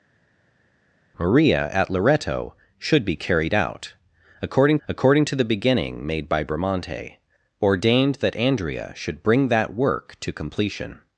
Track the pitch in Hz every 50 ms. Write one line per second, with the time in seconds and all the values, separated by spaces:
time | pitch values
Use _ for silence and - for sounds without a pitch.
0 | _ _ _ _ _ _ _ _ _ _ _ _ _ _ _ _ _ _ _ _
1 | _ _ _ - 85 90 110 147 165 127 82 71 73 73 - 95 90 - 92 92
2 | 98 127 151 147 - - 69 64 60 58 - _ _ _ _ _ - - 165 147
3 | 104 98 80 - - - 90 80 80 78 90 107 85 57 - - - - - _
4 | _ _ _ _ _ _ _ _ - 98 - 131 135 147 151 147 - - 90 -
5 | - 131 143 151 151 - 147 135 127 113 113 101 98 127 131 107 73 64 62 60
6 | 69 78 80 80 73 76 80 76 76 73 78 80 90 98 95 92 85 90 71 58
7 | 57 - - _ _ _ _ _ _ _ _ _ 107 98 98 90 85 113 120 127
8 | 135 139 131 - - 98 - - 113 135 139 117 90 76 65 60 53 50 - -
9 | - - 78 78 _ 107 113 135 139 123 117 113 104 - 92 107 135 123 69 -
10 | _ - - _ - - 80 - 78 76 - - 104 98 - - - 55 - -
11 | _ _ _